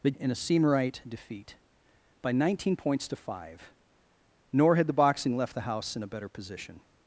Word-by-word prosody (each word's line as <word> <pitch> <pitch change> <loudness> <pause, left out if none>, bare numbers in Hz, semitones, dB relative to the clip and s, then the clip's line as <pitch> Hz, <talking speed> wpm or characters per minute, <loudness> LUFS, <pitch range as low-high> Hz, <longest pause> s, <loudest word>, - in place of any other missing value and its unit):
The 140 - +3
in 135 - -3
a 125 - -2
Seymourite 145 -6 +2
defeat 110 -3 -14 0.7
by 125 - -2
nineteen 180 +7 +1
points 140 -4 -2
to - - -7
five. - - -13 0.8
Nor 155 +5 +6
had 165 -1 +3
the 155 - 0
Boxing 140 -3 +3
left 125 -1 -3
the 125 - -6
house 110 -1 -5
in 115 - -6
a 105 - -9
better 105 -1 -10
position. 100 -2 -13
130 Hz, 180 wpm, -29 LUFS, 115-150 Hz, 0.8 s, Nor